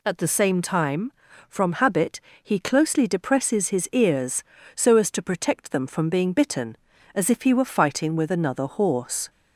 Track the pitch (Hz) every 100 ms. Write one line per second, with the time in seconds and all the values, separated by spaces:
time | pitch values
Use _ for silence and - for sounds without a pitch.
0 | 214 180 165 - 202 180 175 185 151 147
1 | 240 _ _ - _ - 185 - 254 170
2 | 104 - _ - - 202 - 262 311 -
3 | 226 190 - 269 - 214 190 190 - 254
4 | 208 139 127 - - - - - 247 220
5 | 202 - - 180 - - - 147 131 -
6 | 160 185 185 180 285 - 113 - _ _
7 | _ - 196 233 262 247 262 - 151 -
8 | 156 160 160 175 156 127 135 - 196 123
9 | 123 - - _ _